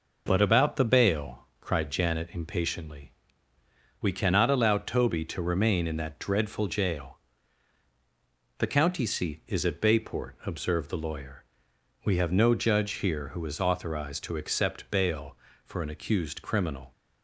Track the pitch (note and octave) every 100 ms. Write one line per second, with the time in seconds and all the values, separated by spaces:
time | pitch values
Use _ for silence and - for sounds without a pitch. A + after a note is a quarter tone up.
0 | _ _ - F#2+ G2+ A2+ C#3 - A#2+ B2+
1 | A2 D#2 C#2+ B1 _ _ - E2+ D#2 -
2 | F2 E2 E2 E2+ D#2+ F2+ E2 - D#2+ D2
3 | D2 _ _ _ _ _ _ _ _ _
4 | G#2 F#2 F#2 F#2+ A#2+ C3+ A2 G#2 - B2
5 | A#2+ F2 D#2+ - F2 F2 A2 F#2 E2 D#2+
6 | D#2 - - G2 G#2+ - G#2 - F#2 D2+
7 | C#2+ - _ _ _ _ _ _ _ _
8 | _ _ _ _ _ _ A2+ C#3+ E3+ F3
9 | A#2 - F2 D#2 - F#2+ E2+ D#2 G#2+ A2+
10 | - D#2 - - - D#2+ - E2+ D2 E2
11 | D#2+ D2 C2+ C2+ _ _ _ _ _ _
12 | - F2+ F2 F#2 A#2 A2 A2+ G#2+ G#2 -
13 | G2 D#2 C#2 F2 D#2 D2 F#2 F2 E2+ D#2
14 | D2 - - D#2+ - - F#2+ - - G2
15 | F#2 D2+ C2+ - - _ _ F2+ D2+ D#2
16 | - G2+ D#2+ - - G#2+ E2+ C2+ C2 _
17 | _ _